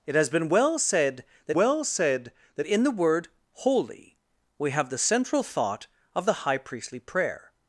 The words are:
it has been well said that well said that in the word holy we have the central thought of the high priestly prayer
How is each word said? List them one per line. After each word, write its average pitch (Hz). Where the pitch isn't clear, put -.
it 143
has 151
been 160
well 277
said 139
that 156
well 262
said 131
that 143
in 208
the 294
word 170
holy -
we 147
have 135
the 131
central 254
thought 107
of 180
the 202
high 135
priestly 123
prayer -